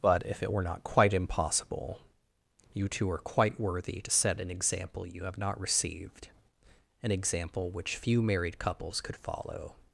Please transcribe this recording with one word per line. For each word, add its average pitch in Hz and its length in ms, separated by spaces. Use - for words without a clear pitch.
But 87 240
if - 160
it 104 100
were 101 120
not 87 220
quite 104 300
impossible, - 840
you 98 140
two 95 240
are 82 60
quite - 420
worthy 90 420
to - 80
set 98 300
an 90 100
example 92 560
you 87 200
have 92 120
not 98 220
received, 87 720
an 110 80
example 90 580
which 92 280
few 120 240
married 92 360
couples - 440
could - 160
follow. - 560